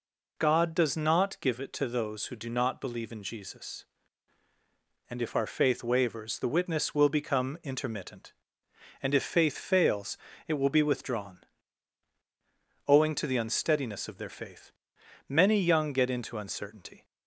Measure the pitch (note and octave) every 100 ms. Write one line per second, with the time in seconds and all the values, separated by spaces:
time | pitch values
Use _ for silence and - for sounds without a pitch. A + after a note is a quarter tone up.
0 | _ _ _ _ D3+ D#3 E3+ D#3+ D#3 D#3+
1 | D#3 E3 G3 - C3+ A#2+ C3+ - B2+ A#2+
2 | G#2+ G#2+ - A#2 A#2 A#2+ B2 - C3 A#2+
3 | A2+ A2 G2 A2 F#2+ - - - - _
4 | _ _ _ _ _ _ _ _ _ _
5 | _ B2 A#2 B2+ G#2+ - C3+ B2 A#2 B2
6 | B2 A2+ A2 - B2 D3+ F3+ D#3+ - D3
7 | D3 D3 - C3+ B2+ D3 D3 C3 B2 A2
8 | - G2 - _ _ _ _ _ - -
9 | C#3 C#3 - F3 D#3+ - - F#3 D#3 G#2
10 | G2+ - - - - D3 C#3 D3+ D3+ C#3+
11 | - A#2 G2+ F2+ _ _ _ _ _ _
12 | _ _ _ _ _ _ _ _ - D3
13 | D#3 D3+ C#3+ B2+ A2 - - D3 B2 G2+
14 | - G2 G#2 - G#2 F#2 - _ _ _
15 | - - _ C#3+ G3 G#3+ E3+ D#3+ D3+ C3+
16 | B2+ B2 A2+ A2 G2+ - G#2 G#2 - -
17 | _ _